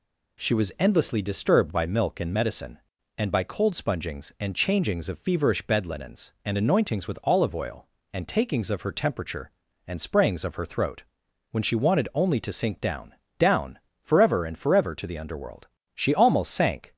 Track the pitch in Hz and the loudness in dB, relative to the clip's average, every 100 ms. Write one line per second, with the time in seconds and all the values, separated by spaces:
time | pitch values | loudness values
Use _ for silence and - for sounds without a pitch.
0 | _ _ _ _ - 113 101 - 196 185 | _ _ _ _ -2 0 0 2 2 4
1 | - 110 95 95 - 156 78 85 82 110 | 2 0 -2 -2 4 4 4 0 0 0
2 | 92 - 85 104 117 - 65 - _ _ | 0 -2 -2 0 0 -2 -6 -14 _ _
3 | _ - 104 95 90 - 214 - - 87 | _ -4 0 0 -2 0 0 0 -2 -2
4 | 80 71 - _ 101 92 - 202 127 87 | -4 -6 -10 _ -6 -2 0 2 0 -2
5 | 85 85 - 175 143 101 - 107 87 76 | -4 -4 -2 2 2 0 0 0 0 -8
6 | 64 58 - _ 107 101 110 202 214 107 | -8 -10 -10 _ -2 0 2 2 2 -2
7 | - - - 180 123 82 64 - _ _ | -4 -4 0 2 2 -2 -6 -10 _ _
8 | _ 95 85 214 240 131 95 101 101 - | _ -8 -2 -2 0 -2 0 -2 -4 -2
9 | 151 - - 76 64 _ _ _ - 87 | -4 -4 -8 -8 -12 _ _ _ -10 -8
10 | - 202 147 92 92 - 85 - 85 - | 0 2 2 0 -4 -6 -6 -2 -4 -4
11 | _ _ _ _ _ 110 104 113 139 185 | _ _ _ _ _ -4 -2 0 2 2
12 | 113 139 185 131 - - 113 95 104 71 | 0 -2 0 0 -2 -2 -2 -2 -4 -4
13 | 55 _ _ _ 180 151 67 - _ _ | -12 _ _ _ 4 4 -2 -14 _ _
14 | - 160 214 104 82 80 139 190 117 76 | 2 6 6 4 -2 -4 2 2 2 -6
15 | 85 80 78 78 64 50 - _ _ - | -6 -8 -6 -8 -10 -14 -20 _ _ -4
16 | - 147 240 139 - - 147 71 - | 0 6 6 4 0 2 0 0 -12